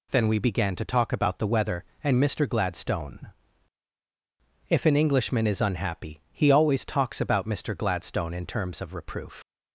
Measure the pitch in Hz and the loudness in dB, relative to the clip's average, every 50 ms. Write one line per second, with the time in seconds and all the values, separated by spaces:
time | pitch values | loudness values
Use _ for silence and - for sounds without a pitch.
0 | _ _ - 127 113 107 110 107 104 123 101 - 107 98 92 - 110 - - 123 | _ _ 0 2 2 4 2 2 2 2 2 2 0 0 0 -2 -4 0 0 0
1 | 117 - 127 101 107 92 - - 113 101 117 110 104 110 92 87 - _ _ _ | 2 0 0 0 0 0 0 -2 -2 0 2 0 2 0 -2 -4 -6 _ _ _
2 | - 147 131 123 139 143 - - 151 113 - 113 95 92 85 - - - 107 85 | -2 0 2 2 2 2 2 -2 -2 0 0 0 0 0 -2 -4 -4 -2 -2 -2
3 | 76 69 58 - - 92 - _ _ _ _ _ _ _ _ _ _ _ _ _ | -4 -8 -10 -14 -16 -18 -18 _ _ _ _ _ _ _ _ _ _ _ _ _
4 | _ _ _ _ _ _ _ _ _ _ _ _ _ _ 175 135 - 160 143 147 | _ _ _ _ _ _ _ _ _ _ _ _ _ _ -2 2 4 4 4 4
5 | 156 151 139 131 - - - 113 110 107 101 - 113 101 95 87 95 90 82 _ | 2 4 2 2 2 2 0 2 2 2 2 2 0 0 0 -2 -4 -4 -4 _
6 | - 80 76 - _ _ _ - 151 143 135 147 160 151 139 131 - - - 143 | -10 -12 -12 -14 _ _ _ 2 4 6 6 6 4 4 2 0 -2 -2 0 -2
7 | 131 - - - 120 - 117 101 92 110 110 - - - 101 - - 98 92 87 | -2 0 -2 -4 0 0 0 0 0 -2 -4 -4 -2 -6 -4 -2 0 0 0 0
8 | - - - 101 87 82 85 90 87 - - 117 95 90 85 - 92 80 92 87 | -4 -4 -2 -2 -2 -2 -4 -6 -6 -4 -4 -4 -4 -4 -4 -6 -8 -8 -8 -10
9 | - - - 85 73 71 - - - _ _ _ _ _ | -10 -8 -8 -8 -8 -10 -14 -18 -18 _ _ _ _ _